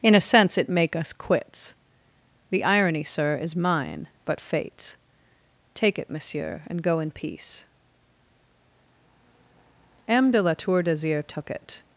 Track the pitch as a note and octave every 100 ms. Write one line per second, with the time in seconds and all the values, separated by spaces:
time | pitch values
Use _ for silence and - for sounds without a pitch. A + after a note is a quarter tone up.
0 | A3+ G#3 - A#3 F#3+ - - F3 E3 D#3+
1 | D#3+ - - E3+ - - - - _ _
2 | _ _ _ _ _ F#3 C#3 G3+ F#3 D#3
3 | D3 - D3 D3 E3 E3 F3+ E3 D#2 D#2
4 | - _ - - - D#3+ - - - -
5 | _ _ _ _ _ _ _ - G#3+ G3
6 | - D3+ - D3+ D#3 D#3+ D3+ E3+ E3+ E3
7 | D#3 - D#3 - - - - _ _ _
8 | _ _ _ _ _ _ _ _ _ _
9 | _ _ _ _ _ _ _ _ _ _
10 | - A#3+ C4 A#3 F3+ D#3+ - F3+ E3+ D#3
11 | D#3 D3+ - - - - - - _